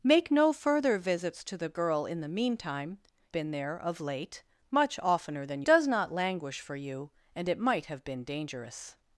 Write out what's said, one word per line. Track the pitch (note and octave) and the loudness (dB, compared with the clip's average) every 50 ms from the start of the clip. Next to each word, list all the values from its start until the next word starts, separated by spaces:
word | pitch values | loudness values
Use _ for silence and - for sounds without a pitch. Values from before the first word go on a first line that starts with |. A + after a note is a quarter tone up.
| - | 8
'Make | B3+ D4+ E4+ E4 - | 8 6 6 6 4
no | D4 D4 D4+ D#4 | 6 6 6 6
further | D4+ - - D4 D4 D4+ C4+ C4+ G#3+ | 4 2 2 2 2 4 4 4 2
visits | F#3+ F3 F#3 F3+ E3+ F3 E3+ D#3+ - - | 2 2 0 0 0 0 -4 -6 -6 -12
to | - G3+ | -10 -6
the | E3 E3 D#3+ | -6 -6 -4
girl | - F3 E3+ E3+ D#3 D3+ D3 | -2 0 2 2 2 2 0
in | - E3 E3+ | -2 -4 -4
the | D#3 D3 E3+ | -4 -4 -2
meantime. | G#3 A#3+ B3 A#3 A#3 - E3 C#3 C#3 C#3+ D#3+ F#3+ G3 _ _ _ _ _ _ | 0 0 0 0 -2 -4 -6 -4 -4 -6 -8 -10 -12 _ _ _ _ _ _
Been | - E3 D3+ D#3 | -6 -4 -4 -2
there, | D3+ C#3+ C#3 C#3+ D#3+ | -4 -4 -4 -4 -6
of | F3+ - F3 E3+ - | -4 -4 -6 -4 -4
late, | D#3 C#3+ C#3 C3 E3 - - - _ _ _ _ _ _ | -4 -4 -4 -4 -6 -10 -12 -20 _ _ _ _ _ _
much | - C#4+ D4 C#4 - | 2 2 2 2 0
oftener | - - F#3 F3 E3 - - D3 C#3+ C#3 | -2 2 2 2 2 0 -6 -8 -6 -6
than | C#3 C#3+ C#3 | -6 -6 -2
does | C#3 D#4 D#4+ E4+ D4+ | 6 6 6 6 6
not | C#4 B3 G#3+ F#3 - | 2 0 0 0 -2
languish | D#3+ F3+ F3+ F#3 F#3 F3 D3+ C#3 C3 - | -2 -2 -2 -2 -2 -4 -6 -8 -10 -10
for | - - C#3+ | -10 -10 -10
you, | C#3 C#3+ C#3 C3+ C3 C#3+ D3 _ _ _ _ _ | -8 -6 -8 -8 -8 -10 -12 _ _ _ _ _
and | F3 F3 F3+ | -4 -2 -2
it | E3+ - | 0 0
might | A3+ C4 A#3+ E3+ - | 2 0 0 0 -2
have | - D#3 C3 _ | -6 -10 -8 _
been | C#3+ C3+ B2+ B2 | -8 -8 -6 -6
dangerous. | D3 C#3+ D3+ D#3 C#3 - B2 A#2+ A#2 - - - - - _ _ _ _ | -6 -6 -6 -6 -6 -8 -10 -10 -10 -12 -14 -16 -16 -20 _ _ _ _